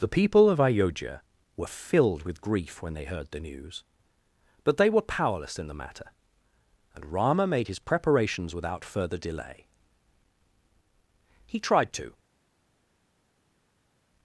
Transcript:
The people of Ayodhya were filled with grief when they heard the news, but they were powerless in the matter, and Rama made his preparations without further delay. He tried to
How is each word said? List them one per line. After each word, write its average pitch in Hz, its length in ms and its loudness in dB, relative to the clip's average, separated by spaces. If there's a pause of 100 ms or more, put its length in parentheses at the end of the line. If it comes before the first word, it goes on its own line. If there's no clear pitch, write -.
The 160 200 2
people 208 280 8
of 170 100 2
Ayodhya 95 600 2 (340)
were - 120 -6
filled 104 560 2
with 85 180 -8
grief 101 400 -4
when 80 140 -8
they 73 100 -10
heard 76 240 -8
the 76 100 -10
news, 71 440 -14 (800)
but 147 140 2
they 202 120 6
were 214 260 2
powerless 98 440 -2
in 80 80 -8
the 73 80 -10
matter, 65 300 -12 (920)
and - 100 -16
Rama 123 400 0
made 147 220 -2
his 95 100 -8
preparations 113 800 0
without 85 280 -6
further 90 360 -4
delay. 69 480 -10 (1800)
He - 140 -6
tried 165 340 2
to 62 220 -10 (2000)